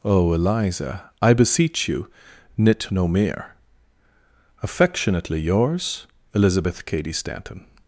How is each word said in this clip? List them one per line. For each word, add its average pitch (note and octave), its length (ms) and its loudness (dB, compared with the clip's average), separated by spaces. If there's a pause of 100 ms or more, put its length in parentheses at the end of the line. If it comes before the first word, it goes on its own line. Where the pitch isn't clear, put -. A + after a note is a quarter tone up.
Oh, F2+ 300 4
Eliza, F2 760 -2 (100)
I A#2 120 6
beseech B2 540 2
you, - 220 -4 (480)
knit A2 320 2
no F#2 160 0
mere! F2+ 500 -2 (1080)
"Affectionately F#2 800 0
yours, A#2 680 -2 (260)
"Elizabeth F#2 520 0
Cady E2 260 -4
Stanton." - 540 -10 (220)